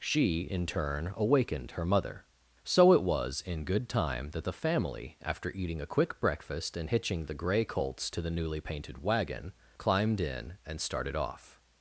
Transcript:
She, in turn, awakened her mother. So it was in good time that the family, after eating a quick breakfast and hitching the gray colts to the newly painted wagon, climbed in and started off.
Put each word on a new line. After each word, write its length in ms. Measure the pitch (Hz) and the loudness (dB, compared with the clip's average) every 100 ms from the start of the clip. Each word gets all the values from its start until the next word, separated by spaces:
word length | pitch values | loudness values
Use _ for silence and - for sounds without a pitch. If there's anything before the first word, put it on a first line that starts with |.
She, 380 | - 151 113 82 | 0 2 4 2
in 240 | 71 92 | 0 -2
turn, 480 | 87 87 73 73 85 | 0 0 0 -2 -4
awakened 560 | 98 110 139 - 69 60 | 0 4 4 4 -4 -4
her 140 | - | -4
mother. 400 | 85 98 55 50 _ _ _ _ | 2 2 2 -12 _ _ _ _
So 280 | - - 180 | 2 8 8
it 120 | 180 | 8
was 380 | 90 73 62 76 | 6 0 0 -4
in 220 | - 82 | -4 -4
good 220 | 76 98 123 | 0 0 0
time 440 | 120 78 62 71 | 0 0 -2 -4
that 160 | 76 | -4
the 80 | 92 | -4
family, 640 | - 160 165 82 57 60 - | -4 -2 0 -2 -4 -10 -10
after 300 | - - 87 | -8 -6 -6
eating 300 | 98 87 80 | -4 -4 -4
a 60 | 71 | -2
quick 340 | - 170 - | 0 0 2
breakfast 560 | 98 78 - 73 - 87 | 0 0 -6 -6 -4 -4
and 120 | 80 | 0
hitching 380 | 117 - 87 | 0 0 -4
the 100 | 76 | -4
gray 300 | 73 85 107 | -4 0 0
colts 460 | 113 - 67 - - | 0 -2 -4 -2 -4
to 100 | - | -2
the 100 | 82 | -2
newly 300 | 85 80 78 | -2 -2 -4
painted 380 | - 76 71 67 | -4 -6 -8 -4
wagon, 540 | 80 113 82 65 - - - - | 0 0 0 -6 -10 -14 -20 -2
climbed 420 | 110 95 107 107 | 2 4 4 2
in 380 | 78 62 58 90 - | 0 -4 -10 -12 -10
and 120 | 78 | -4
started 360 | - 69 65 | -2 -2 -2
off. 440 | 76 67 - - - _ _ | -2 -4 -6 -18 -20 _ _